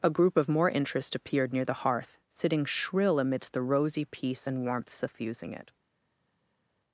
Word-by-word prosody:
A 170 Hz, -, +7 dB
group 175 Hz, +3 st, +4 dB
of 155 Hz, -3 st, +5 dB
more 160 Hz, +4 st, +4 dB
interest 140 Hz, -2 st, -1 dB
appeared 130 Hz, -3 st, -1 dB
near 130 Hz, 0 st, +1 dB
the -, -, -1 dB
hearth, -, -, 0 dB
sitting 160 Hz, -3 st, 0 dB
shrill 190 Hz, 0 st, +2 dB
amidst 130 Hz, -1 st, -1 dB
the 130 Hz, -, -1 dB
rosy 145 Hz, +4 st, +1 dB
peace 130 Hz, -3 st, -6 dB
and 130 Hz, -2 st, -3 dB
warmth 125 Hz, -1 st, -3 dB
suffusing 115 Hz, 0 st, -7 dB
it. -, -, -15 dB
140 Hz, 165 wpm, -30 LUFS, 130-160 Hz, -, A